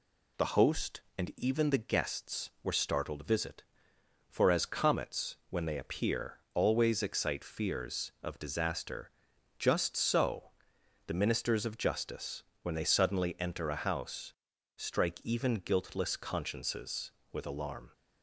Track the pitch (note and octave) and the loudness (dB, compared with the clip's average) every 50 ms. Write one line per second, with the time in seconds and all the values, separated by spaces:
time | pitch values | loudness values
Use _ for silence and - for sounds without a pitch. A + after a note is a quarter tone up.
0 | _ _ _ _ _ _ _ - E2 - - G#2 A2 C#3+ D#3+ - - - - - | _ _ _ _ _ _ _ -2 -2 2 6 8 8 8 6 0 -4 -6 -8 -14
1 | _ _ _ - F2+ - - - A#2+ C3 C3 D3+ D3+ D3 C#3+ B2+ A2 - - F2 | _ _ _ -4 -4 -4 -4 -2 -2 0 2 2 4 4 2 0 0 2 0 0
2 | C#2 - - - - - - - - - _ _ - G2 - - - - D#2+ C#2+ | 0 0 -6 -8 -8 -8 -8 -8 -8 -10 _ _ -4 -2 0 0 0 0 0 0
3 | C#2+ - D2+ C#2+ D2 F#2 A2+ G#2 - - - - - _ _ _ _ _ _ _ | 0 -2 -6 -6 2 2 2 2 2 -6 -10 -14 -20 _ _ _ _ _ _ _
4 | _ _ _ _ _ _ - - G#2+ F#2 F2 E2+ - - - - - D#3 C3 D#2+ | _ _ _ _ _ _ 2 6 6 8 8 6 4 -2 -2 2 4 4 4 4
5 | A#1+ - - - - - - _ _ _ - F2+ E2 D#2 D2+ C#2 C2 _ - - | -2 -4 -8 -8 -8 -8 -10 _ _ _ -2 -2 0 0 -2 -4 -6 _ -4 -2
6 | B2+ G2+ C#2+ A#1+ A#1 - - - _ _ _ F2 F#2 G#2+ A2 A#2 A#2 A#2 A2+ - | 0 0 0 0 -4 -8 -12 -16 _ _ _ 2 4 4 6 4 4 2 2 0
7 | G#2 F#2+ - - - D#2 D2 D2 - - - - G#2+ G2 D2+ B1+ B1 A#1 - - | -2 -2 -4 -2 -2 -2 -2 -4 -8 -12 -6 -2 -2 0 0 -2 -4 -6 -6 -8
8 | - - _ _ - D#2 D2+ - - C#2+ C#2+ F2 E2 E2 E2 - - - A#1+ A1 | -8 -10 _ _ -8 -8 -8 -6 -8 -6 -2 0 0 0 -2 -4 -6 -8 -8 -10
9 | A1+ - _ _ _ _ _ _ _ _ _ _ - B2 D3+ F3+ - - - - | -10 -14 _ _ _ _ _ _ _ _ _ _ 2 2 4 4 0 -4 -4 -2
10 | - - - E3+ A#2+ C2+ G#1+ - - - _ _ _ _ _ _ _ _ _ _ | -2 2 4 4 2 2 0 -6 -10 -16 _ _ _ _ _ _ _ _ _ _
11 | _ - F2 F2 G2+ A2 A#2 - - A#2+ A#2 A2 G#2 A2+ A2 - - F2+ D2 - | _ -4 0 2 4 2 2 2 2 2 2 2 0 -2 -4 0 0 0 0 0
12 | - - - - - - - - _ _ _ _ _ F2 D#2+ D#2+ E2+ - - - | -8 -8 -10 -10 -10 -10 -10 -12 _ _ _ _ _ -4 -2 -2 0 2 4 4
13 | F#2+ F#2 G2+ F#2 F2+ F2+ - - F2 F2+ E2+ - E2 D2+ D2 D2 - G2 F2 C#2 | 4 2 2 0 0 0 -2 -2 -4 -4 -2 -2 -2 -2 -2 -2 -2 -2 -2 -2
14 | B1+ - - - - - _ _ _ _ _ _ _ _ _ - - - - G#2 | -4 -6 -10 -12 -12 -14 _ _ _ _ _ _ _ _ _ -10 -10 -4 2 2
15 | F#2 F2 - - - - A#2 A2+ B2+ B2+ A#2 G2+ - - G2 F#2 - - - F#2+ | 2 2 0 -4 -4 -2 -2 0 0 0 0 0 0 2 0 0 0 -2 -2 -2
16 | F2+ - - - - - - E2+ D2+ - - C2+ C2+ - - - A#1+ - - - | -2 -2 -2 -6 -6 -4 -4 -2 -2 -4 -8 -6 -8 -6 -6 -6 -8 -8 -8 -10
17 | - - _ _ _ _ - D#2+ - D2+ C#2+ D2 D2 C#2+ - - - - - _ | -10 -12 _ _ _ _ -8 -6 -6 -4 -4 -4 -4 -4 -6 -8 -12 -16 -20 _
18 | _ _ _ _ | _ _ _ _